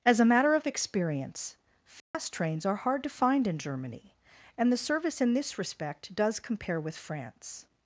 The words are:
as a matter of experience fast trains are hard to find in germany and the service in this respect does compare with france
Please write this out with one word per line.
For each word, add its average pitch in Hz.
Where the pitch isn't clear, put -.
as 240
a 233
matter 254
of 302
experience 165
fast -
trains 160
are 196
hard 262
to 294
find 262
in 165
germany 131
and 240
the 247
service 302
in 240
this 277
respect -
does 214
compare 196
with 151
france -